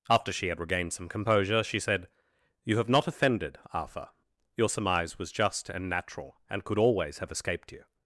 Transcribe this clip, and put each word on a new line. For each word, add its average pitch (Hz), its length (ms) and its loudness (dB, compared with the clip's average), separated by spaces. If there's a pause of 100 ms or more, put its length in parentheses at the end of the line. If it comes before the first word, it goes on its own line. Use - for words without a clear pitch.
After 113 220 4
she - 160 -4
had 85 120 -2
regained 85 340 -2
some 90 140 -10
composure, 107 560 2
she 104 160 -2
said, 95 280 -2 (560)
"You 110 140 2
have 113 120 0
not 135 180 4
offended, 113 500 0 (160)
Arthur. 80 360 -6 (480)
Your 110 120 4
surmise 87 480 0
was 92 140 -8
just - 380 0
and 92 200 -6
natural, - 480 -6 (120)
and 101 140 -4
could 104 140 0
always 101 420 2
have - 120 -8
escaped - 400 -6
you. - 140 -16 (200)